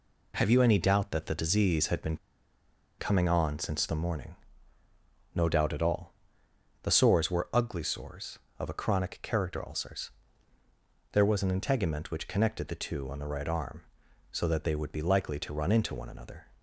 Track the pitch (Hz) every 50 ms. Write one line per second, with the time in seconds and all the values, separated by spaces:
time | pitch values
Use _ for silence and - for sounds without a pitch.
0 | _ _ _ _ _ _ - - 110 98 117 127 127 120 107 95 - 95 98 101
1 | 98 - - 80 - - 80 - 82 82 95 107 104 92 85 78 73 - 87 82
2 | - 80 82 - _ _ _ _ _ _ _ _ _ _ _ _ _ _ _ _
3 | - - 104 92 87 85 87 87 80 76 73 78 - - 78 - - - 80 78
4 | 82 87 85 73 62 - - - - - - - - - _ _ _ _ _ _
5 | _ _ _ _ _ _ _ - 82 82 80 78 76 73 - 73 82 85 82 -
6 | - - _ _ _ _ _ _ _ _ _ _ _ _ _ _ - - - -
7 | 135 120 98 85 78 - 90 85 - - - 120 120 117 - 87 78 - - -
8 | 65 - - 95 - - - - _ _ _ _ 85 - - - - - 101 95
9 | 95 - - - - - - 107 95 87 - - - - 76 - - - - -
10 | - - - _ _ _ _ _ _ _ _ _ _ _ _ _ _ _ _ _
11 | _ _ - 104 101 104 107 98 98 95 92 95 - - 135 127 92 82 76 76
12 | 80 - 80 78 - - - 98 110 113 - - 78 - 85 - - - - 71
13 | 67 67 69 71 73 73 71 71 71 80 82 82 71 - - 87 - - _ _
14 | _ _ - _ _ _ - - - 80 82 78 - 82 78 76 76 71 - 76
15 | 76 85 95 98 - - 76 73 - - 76 76 76 82 107 113 104 - - 60
16 | 60 57 53 58 - - - - - _ - _